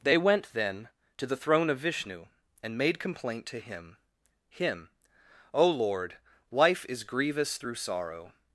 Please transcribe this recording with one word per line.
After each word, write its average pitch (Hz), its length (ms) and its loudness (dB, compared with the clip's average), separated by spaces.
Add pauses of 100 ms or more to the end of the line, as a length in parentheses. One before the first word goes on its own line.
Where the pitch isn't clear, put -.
They 151 140 6
went 196 360 2
then 104 360 -4 (280)
to 135 100 -6
the 127 100 0
throne 156 340 4
of 131 80 -2
Vishnu 98 480 -6 (360)
and 113 160 -6
made 156 220 0
complaint 120 460 -6
to 123 120 -10
him 87 380 -12 (520)
him: 101 420 -4 (640)
"O 165 160 6
Lord! 101 500 0 (340)
life 165 360 4
is 120 140 -6
grievous 143 560 -2
through 120 200 -8
sorrow." 87 580 -6 (200)